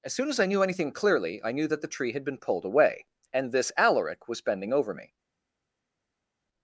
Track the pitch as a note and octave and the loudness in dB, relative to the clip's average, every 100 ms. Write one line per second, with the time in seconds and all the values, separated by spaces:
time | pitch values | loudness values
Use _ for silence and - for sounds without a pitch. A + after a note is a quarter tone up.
0 | C#3 - C#4 C4 F#3 G3 F#3+ F#3 D3 - | -6 -4 -2 0 2 4 2 0 -4 0
1 | G3+ D3+ E2 G#2 A2+ C3 D3+ D3+ D#3 - | 2 2 0 -4 -4 -2 -2 -2 -6 -4
2 | B2 C3 C#3 C3+ - F#2 F#2 B2 B2+ - | -4 -4 -6 -6 -2 -2 2 4 4 2
3 | - _ _ C3 C3 B2+ A#2+ - A3+ C3+ | -14 _ _ -4 0 0 0 2 4 4
4 | D#2 F2+ - A#2 - G2 G2+ C#3 A2 D2+ | 0 -6 -10 -6 -2 -4 0 -2 -2 -8
5 | - _ _ _ _ _ _ _ _ _ | -14 _ _ _ _ _ _ _ _ _
6 | _ _ _ _ _ _ | _ _ _ _ _ _